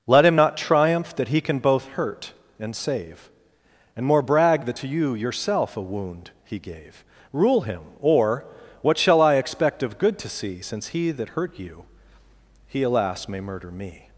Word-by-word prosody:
Let 135 Hz, +5 st, +8 dB
him 170 Hz, -2 st, +6 dB
not 155 Hz, 0 st, +5 dB
triumph 160 Hz, +2 st, +2 dB
that 130 Hz, -4 st, -2 dB
he 155 Hz, +3 st, +2 dB
can 155 Hz, -3 st, -2 dB
both 135 Hz, 0 st, +1 dB
hurt 135 Hz, -, -6 dB, 0.3 s
and 110 Hz, +1 st, -8 dB
save, -, -, -6 dB, 0.7 s
And 125 Hz, +3 st, -4 dB
more 150 Hz, 0 st, +4 dB
brag 155 Hz, +3 st, +4 dB
that 120 Hz, -, -5 dB
to 135 Hz, -, -8 dB
you 145 Hz, -3 st, -2 dB
yourself 125 Hz, -, -2 dB
a -, -, -5 dB
wound 95 Hz, -3 st, -9 dB
he -, -, -9 dB
gave; -, -, -17 dB, 0.3 s
Rule 220 Hz, -, +3 dB
him, 85 Hz, -3 st, -8 dB, 0.2 s
or 140 Hz, -5 st, +2 dB, 0.4 s
what 155 Hz, +2 st, +2 dB
shall 170 Hz, -4 st, +6 dB
I 150 Hz, -3 st, +6 dB
expect 155 Hz, 0 st, -1 dB
of 115 Hz, -6 st, -5 dB
good 205 Hz, +2 st, +1 dB
to -, -, -10 dB
see, 95 Hz, -3 st, -8 dB
Since 105 Hz, +2 st, -8 dB
he 170 Hz, 0 st, -2 dB
that 115 Hz, -7 st, -8 dB
hurt 165 Hz, +2 st, -6 dB
you, 90 Hz, -2 st, -14 dB, 0.8 s
he 135 Hz, -, -5 dB
alas 110 Hz, -7 st, -1 dB
may 95 Hz, -1 st, -8 dB
murder 95 Hz, -2 st, -11 dB
me. 90 Hz, -1 st, -14 dB
135 Hz, 180 wpm, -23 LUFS, 105-155 Hz, 0.8 s, Let